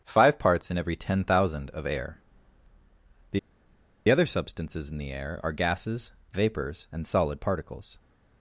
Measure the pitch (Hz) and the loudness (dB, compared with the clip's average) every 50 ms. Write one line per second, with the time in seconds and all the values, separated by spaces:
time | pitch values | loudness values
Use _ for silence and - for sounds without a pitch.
0 | _ - - 110 117 147 147 - - 92 87 85 - - 90 87 82 87 82 - | _ 2 6 8 8 8 6 4 4 4 4 4 0 -2 -2 -2 0 -2 -4 -4
1 | - - 95 98 92 - 95 92 98 87 78 71 69 65 - 82 73 71 - 67 | -2 0 0 0 2 4 4 4 4 2 0 -4 -8 -8 -8 -6 -4 -4 -4 -4
2 | 64 73 - - _ _ _ - _ _ _ _ _ _ _ - _ _ _ _ | -4 -8 -12 -16 _ _ _ -20 _ _ _ _ _ _ _ -20 _ _ _ _
3 | _ _ _ _ _ _ - 98 _ _ _ _ _ _ _ _ _ _ _ _ | _ _ _ _ _ _ -4 -4 _ _ _ _ _ _ _ _ _ _ _ _
4 | _ 104 127 156 175 - - 92 78 - - - 82 78 - 82 73 71 78 76 | _ 4 6 6 4 2 0 -4 -4 -4 -8 -8 -8 -6 -6 -8 -6 -6 -8 -8
5 | 71 69 67 69 69 73 85 - - 82 78 73 87 85 85 - - 110 113 120 | -8 -8 -8 -8 -6 -8 -8 -4 -4 -4 -2 0 0 0 0 0 -2 -6 -6 -6
6 | - - - _ - _ - 92 107 110 - - 67 69 80 - - _ - 82 | -8 -12 -16 _ -20 _ -2 0 0 0 0 -2 -6 -6 -6 -10 -14 _ -8 -8
7 | 80 - - 98 85 73 73 - - 101 95 80 - - - - - - - - | -4 0 2 2 2 2 -2 -4 -2 -2 -2 -2 -4 -10 -14 -14 -14 -16 -16 -18
8 | _ _ _ _ _ _ _ _ | _ _ _ _ _ _ _ _